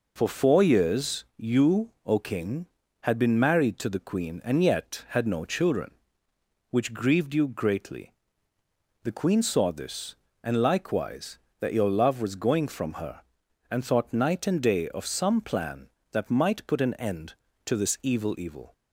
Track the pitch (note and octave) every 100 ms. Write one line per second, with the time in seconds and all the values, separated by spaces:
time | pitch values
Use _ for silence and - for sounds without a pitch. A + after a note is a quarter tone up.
0 | _ - A2 - C3+ D#3+ G3 G#2+ E2+ A2+
1 | C#3+ - - - A2+ B2 D3 F#3+ A3+ _
2 | - G#2+ - F#2+ E2+ C#3+ F3 _ _ _
3 | - A#2 A#2+ A2+ C3+ E3+ C3 - A#2 F#2+
4 | - G2 E2 E2+ - C#3+ F3+ F2+ - -
5 | - B2+ A2+ E2+ F2+ - F3 A2+ - _
6 | _ _ _ _ _ _ _ B2 A2+ A2
7 | A#2+ E3 C#3+ D3 D3 A#2 G#2+ G2 - B1+
8 | - _ _ _ _ _ _ _ _ _
9 | A#2 - D#3+ G#3+ A3+ C#3 F#2 D2+ B1+ -
10 | - - _ _ A#2 A#2 A#2+ F#3 - F#2+
11 | D2 C2 - - _ _ G#2+ A2+ G2+ G2
12 | B2+ C3 G#2+ F#2+ G#2+ D#3+ D3 - D#2+ D#2+
13 | D#2 - _ _ _ _ _ A#2+ B2+ B2
14 | - A#2 C3+ F3+ - F3 B2 F#2+ D#2+ F2+
15 | - - F#3+ A3+ - G#2 D#2+ C#2 C2+ _
16 | _ A2 - B2 F3 G#3+ - C#3+ C3 -
17 | A2+ E2+ D#2+ - _ _ - A2+ G2+ -
18 | C3+ A#2+ G#2+ - E2+ D2 A#1 _ _